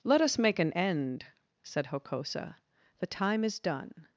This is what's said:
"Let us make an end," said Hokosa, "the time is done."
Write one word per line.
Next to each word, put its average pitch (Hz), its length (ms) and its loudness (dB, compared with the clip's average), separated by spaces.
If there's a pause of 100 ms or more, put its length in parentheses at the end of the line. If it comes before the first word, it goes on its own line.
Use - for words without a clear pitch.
"Let 277 160 6
us 311 200 4
make 262 180 4
an 160 180 2
end," 147 500 0 (380)
said - 240 -4
Hokosa, - 680 -6 (420)
"the 180 80 -2
time 214 360 0
is 214 140 -2
done." 156 480 -6 (100)